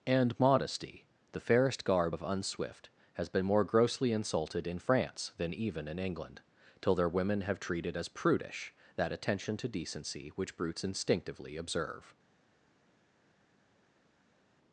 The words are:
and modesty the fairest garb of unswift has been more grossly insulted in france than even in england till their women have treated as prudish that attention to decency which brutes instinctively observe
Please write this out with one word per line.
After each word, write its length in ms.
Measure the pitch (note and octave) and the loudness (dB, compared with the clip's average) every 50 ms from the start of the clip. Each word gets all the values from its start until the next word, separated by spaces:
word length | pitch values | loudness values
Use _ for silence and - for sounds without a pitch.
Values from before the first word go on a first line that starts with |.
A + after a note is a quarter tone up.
| _ | _
and 320 | C3 C3 C3 B2+ A#2+ A2+ - | 2 4 4 4 2 4 4
modesty 640 | C3 C3+ C#3 - D2+ - - - - - - - _ _ _ _ _ _ | 6 6 6 4 2 -2 -6 -8 -10 -12 -14 -20 _ _ _ _ _ _
the 80 | - - | -12 -10
fairest 440 | - - A#2 A#2+ C3 C3+ - - - | 2 4 6 6 6 2 0 -2 0
garb 320 | - F#2+ F2+ E2+ E2+ | 2 4 4 4 2
of 80 | E2 D#2 | 0 -4
unswift 680 | D#2 F2+ G2 F#2+ F#2+ - - - D#2 A#1+ - - - - _ _ _ _ _ | -4 -4 -4 -2 -4 -6 -6 -6 -6 -6 -8 -16 -20 -20 _ _ _ _ _
has 140 | - F2 - | -6 -6 0
been 160 | - F#2+ F#2 | 0 0 2
more 200 | G2 G2+ G#2+ G2+ | 4 4 4 4
grossly 480 | E2+ - A2+ A#2+ A#2+ - - C3+ A#2+ | 6 6 6 6 6 2 0 0 0
insulted 520 | A2 G#2+ G#2+ - - E2+ D#2 D#2 - F2 D#2+ | 0 0 -2 -2 -2 -2 -2 -2 -4 -4 -4
in 140 | F2 F2 | -4 -6
france 560 | F2 - - C3 B2 E2+ D2 - - - - - - | -4 2 2 2 4 2 -2 -6 -10 -10 -10 -6 -4
than 160 | F2 E2 E2+ | -4 -4 -2
even 340 | F2 A2+ G#2+ D#2+ D#2+ D2+ D2+ | -4 -4 -4 -4 -4 -6 -6
in 100 | D#2+ F2+ | -6 -4
england 440 | F#2+ F#2+ E2+ D#2+ - - C#2 - _ _ _ _ - - _ _ | -4 -4 -4 -6 -10 -12 -14 -20 _ _ _ _ -20 -20 _ _
till 140 | - G2+ F#2 | 2 2 4
their 120 | E2+ F2 | 4 4
women 340 | E2+ E2 F#2 F#2 G2+ G#2 G#2 | 4 4 2 2 2 0 0
have 200 | F#2 G2 G2 - | 0 -2 -4 -4
treated 340 | - - F2+ E2+ D#2+ F2 D2+ | -2 -2 -2 -2 -2 -2 -4
as 140 | E2+ E2+ - | -4 -6 -6
prudish 680 | _ - - E3+ C#3 F2+ - - - - - - _ _ - - _ | _ 0 2 2 2 2 0 -6 -10 -12 -12 -12 _ _ -20 -10 _
that 160 | - F2 E2 E2+ | -2 -2 -2 -2
attention 420 | - - - G#2 F#2+ - - G#2+ | -4 -2 -2 -2 0 -2 -4 -4
to 120 | G#2 - A#2+ | -4 -4 -4
decency 640 | A2 F#2 D2+ - - D#2+ C#2+ - - D2 C2 D2+ - | -4 -4 -6 -6 -8 -10 -10 -10 -10 -10 -12 -10 -6
which 220 | - F#2 - - | -6 -6 -6 -4
brutes 260 | - F2+ E2 E2 - - | -4 -4 -4 -4 -4 -6
instinctively 720 | F#2+ F#2+ - - - A#2+ F2 - D2 C#2+ - C#2 C2 D2 | -6 -6 -4 2 2 2 2 0 -8 -12 -12 -12 -10 -10
observe 580 | D#2+ E2+ - - F3 D#3 B2 - - - - _ _ _ _ _ _ _ _ _ _ _ _ _ _ _ _ _ _ _ _ _ _ _ _ _ _ _ _ _ _ _ _ _ _ _ _ _ _ _ _ _ _ _ _ _ _ _ _ _ _ _ _ | -8 -8 -4 -2 -2 -2 -4 -8 -12 -14 -20 _ _ _ _ _ _ _ _ _ _ _ _ _ _ _ _ _ _ _ _ _ _ _ _ _ _ _ _ _ _ _ _ _ _ _ _ _ _ _ _ _ _ _ _ _ _ _ _ _ _ _ _